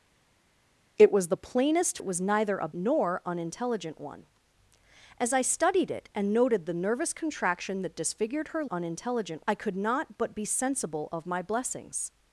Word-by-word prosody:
It 425 -1 +11
was 190 -3 +4
the 190 - 0
plainest 305 +8 +2
it - - -10
was 185 -2 -2
neither 205 0 +2
a 160 - -4
nor 185 - +1
unintelligent 175 +1 -5
one. - - -13 0.9
As 245 -1 +1
I 265 -1 +4
studied 330 +5 +3
it - - -8
and 205 -1 0
noted 230 -6 +3
the 175 - -4
nervous 225 - 0
contraction 195 - -2
that 170 - -7
disfigured 220 - -2
her 320 -2 -3
unintelligent, 175 +1 -5
I 215 - +3
could 210 -2 -5
not 225 +3 -2
but 230 - -2
be 210 0 -5
sensible 220 - -1
of 165 0 -7
my 180 0 -3
blessings. 230 +8 -4
210 Hz, 160 wpm, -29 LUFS, 180-255 Hz, 0.9 s, It